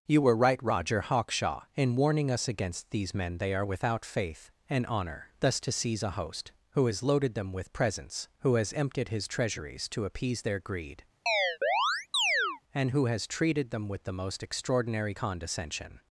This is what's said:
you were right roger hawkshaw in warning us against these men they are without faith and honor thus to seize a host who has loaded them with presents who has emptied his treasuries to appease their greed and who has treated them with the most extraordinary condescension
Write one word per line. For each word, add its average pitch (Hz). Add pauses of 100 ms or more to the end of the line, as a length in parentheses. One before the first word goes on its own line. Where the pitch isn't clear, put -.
you 151
were 120
right 123
roger 110
hawkshaw - (100)
in 127
warning 147
us 120
against 98
these 98
men 90
they 98
are 98
without 110
faith - (180)
and 127
honor 90 (120)
thus 135
to -
seize 113
a 104
host - (180)
who 139
has 110
loaded 139
them 98
with 92
presents - (100)
who 131
has 113
emptied 135
his 107
treasuries 120
to 110
appease 123
their 101
greed 82 (1700)
and 131
who 135
has 117
treated 147
them 107
with 98
the 98
most 92
extraordinary 113
condescension 90 (180)